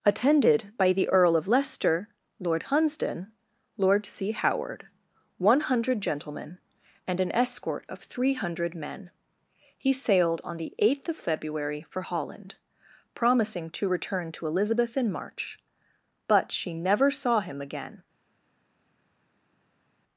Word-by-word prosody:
Attended 210 Hz, -, +4 dB
by 185 Hz, -1 st, +4 dB
the 190 Hz, -, +1 dB
earl 180 Hz, -3 st, +6 dB
of 160 Hz, -, -3 dB
Leicester, 210 Hz, -7 st, +2 dB, 0.3 s
lord 165 Hz, -3 st, -1 dB
Hunsdon, 295 Hz, -, +1 dB, 0.5 s
lord 200 Hz, +1 st, +3 dB
C. 200 Hz, +2 st, -1 dB
Howard, 360 Hz, -, -2 dB, 0.5 s
one 210 Hz, +9 st, +5 dB
hundred 255 Hz, -5 st, 0 dB
gentlemen, 150 Hz, +1 st, -5 dB, 0.5 s
and 180 Hz, 0 st, -2 dB
an 185 Hz, -, +1 dB
escort 245 Hz, +1 st, 0 dB
of -, -, -10 dB
three 260 Hz, +2 st, -1 dB
hundred 170 Hz, -7 st, -3 dB
men, 175 Hz, +3 st, -9 dB, 0.7 s
he 270 Hz, -1 st, +2 dB
sailed 180 Hz, -10 st, +3 dB
on 170 Hz, -, -7 dB
the 165 Hz, -, -7 dB
eighth 275 Hz, +9 st, +2 dB
of 330 Hz, -, -2 dB
February 155 Hz, -, -4 dB
for 185 Hz, -, -6 dB
Holland, 180 Hz, +3 st, -6 dB, 0.6 s
promising 220 Hz, -8 st, +1 dB
to 195 Hz, +3 st, -2 dB
return 180 Hz, -1 st, -2 dB
to 160 Hz, 0 st, -7 dB
Elizabeth 225 Hz, -, 0 dB
in 240 Hz, -6 st, +1 dB
March, -, -, -7 dB, 0.7 s
but -, -, +4 dB
she 175 Hz, -, -2 dB
never 200 Hz, +12 st, +3 dB
saw 250 Hz, -6 st, +2 dB
him 140 Hz, -7 st, -8 dB
again.' 140 Hz, -, -9 dB
195 Hz, 130 wpm, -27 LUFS, 170-245 Hz, 0.7 s, earl